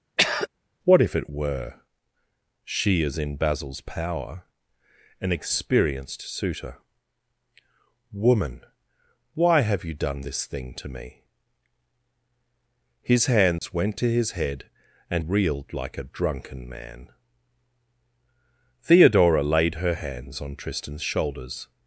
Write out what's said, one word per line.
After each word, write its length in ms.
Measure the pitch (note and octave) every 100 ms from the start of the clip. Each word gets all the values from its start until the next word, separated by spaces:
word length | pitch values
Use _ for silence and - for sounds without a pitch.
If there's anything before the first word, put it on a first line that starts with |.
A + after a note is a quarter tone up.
| _ - - - - _ _ _
"What 180 | - F3+
if 140 | G#2
it 140 | D#2+ -
were?" 520 | D2 D2 C2+ A#1 - _ _ _ _ _ _ _ _
"She 380 | - - G#2 F2
is 160 | D2+ C#2
in 180 | D2 C#2+
Basil's 440 | D#2 D2+ C#2 C2+
power?" 640 | - - E2+ D#2+ A1+ E2+ _ _ _ _ _ _ _ _
"An 120 | F#2
experienced 920 | F2 - - - B2+ D#2+ C2+ C2+ -
suitor." 560 | - - F#2+ - C2 - _ _ _ _ _ _ _ _ _ _ _ _ _
"Woman, 540 | G2+ A2+ A2+ D2 A#1+ - _ _ _ _ _ _
why 260 | D3+ F3 D#3+
have 240 | A2 G2
you 80 | E2+
done 280 | D2+ D2 C#2
this 260 | C#2 - -
thing 260 | C#2+ B1+
to 140 | - -
me?" 340 | B1+ A#1+ _ _ _ _ _ _ _ _ _ _ _ _ _ _ _ _ _ _ _
His 260 | - A#2+ -
hands 440 | A#2 F#2 E2+ -
went 240 | E2+ G2+ G2+
to 120 | A#2+
his 220 | A#2 A2+
head 380 | - C#2+ C#2 - _ _ _ _
and 140 | F2
reeled 540 | D#2+ G2+ F2+ C#2 C#2
like 240 | C#2 C2 -
a 140 | C2+
drunken 560 | - E2+ C#2 - C2+ B1
man. 420 | A#1 A1+ A#1 - _ _ _ _ _ _ _ _ _ _ _ _ _ _ _ _ _
Theodora 600 | - F3 D3 G2+ F2 D#2
laid 320 | D2 D#2+ E2+
her 200 | - F2+
hands 440 | D#2 D2 B1+ C2+ C#2
on 160 | C#2+
Tristan's 480 | C#2 D2+ C2+ - D2
shoulders. 640 | - F#2 D#2 C#2 B1+ - - _